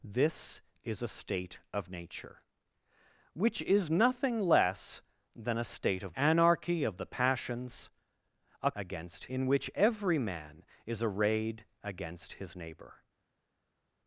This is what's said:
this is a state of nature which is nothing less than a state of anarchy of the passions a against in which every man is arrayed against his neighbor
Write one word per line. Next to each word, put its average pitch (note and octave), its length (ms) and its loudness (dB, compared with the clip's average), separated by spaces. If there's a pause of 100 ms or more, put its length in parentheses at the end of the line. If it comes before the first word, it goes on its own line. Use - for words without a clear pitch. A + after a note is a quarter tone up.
this B2 580 -2 (200)
is A2+ 220 -4
a A#2+ 40 -4
state - 520 -6 (120)
of G2 200 -4
nature - 500 -10 (920)
which G3 280 2
is F#3 300 4
nothing A#3 480 4
less B2 640 2 (320)
than A2+ 240 -2
a A#2 40 0
state F#2+ 380 0
of F2+ 160 -8
anarchy E3 680 4
of G2 160 -2
the F#2+ 80 -4
passions B2+ 840 -2 (720)
a C3+ 140 2
against F2+ 520 -8
in C3 180 -2
which C3 300 2
every G3+ 420 2
man D#2+ 460 -4 (200)
is A2 200 -2
arrayed A2 600 2 (200)
against F2 500 -8
his F2+ 220 -10
neighbor E2 480 -12 (1040)